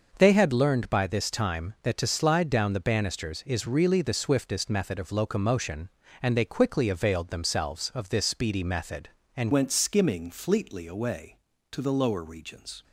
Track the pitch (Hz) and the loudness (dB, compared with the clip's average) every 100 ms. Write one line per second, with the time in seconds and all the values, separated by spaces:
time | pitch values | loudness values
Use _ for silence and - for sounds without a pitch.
0 | _ - 190 202 180 123 143 131 104 107 | _ 6 6 8 4 4 4 2 2 0
1 | 95 104 - - 104 82 87 - - - | 2 -2 -2 -2 -2 -2 -6 -6 -4 -2
2 | 113 - 156 165 160 117 104 98 120 110 | -2 2 2 2 2 2 2 0 0 0
3 | 101 - - 95 - 117 117 139 180 185 | 0 -4 -8 -8 -4 -4 0 2 4 2
4 | 127 107 - 131 - 98 - 101 - 95 | 0 -2 0 0 0 -6 -2 -2 -2 -6
5 | 87 104 107 107 101 123 - 76 90 _ | -4 -2 0 0 0 0 -2 -8 -12 _
6 | - - 127 117 113 - 247 - 113 90 | -20 -4 0 0 0 2 2 2 0 2
7 | 110 90 87 87 82 101 76 73 - 131 | 2 0 -2 -6 -2 -2 -4 -6 -8 -8
8 | 110 110 - - 117 101 87 87 - 80 | -4 -2 -2 -2 -2 -2 -2 -4 -4 -12
9 | - _ _ - 117 139 135 - - 208 | -12 _ _ -4 0 2 2 0 2 2
10 | 175 90 85 - - 214 190 92 82 95 | 2 0 -8 -8 0 0 0 -12 -10 -6
11 | 120 92 - _ _ _ _ - 139 135 | -4 -6 -10 _ _ _ _ -6 -2 2
12 | 127 98 80 82 - - - - _ | 2 0 -6 -14 -16 -16 -16 -16 _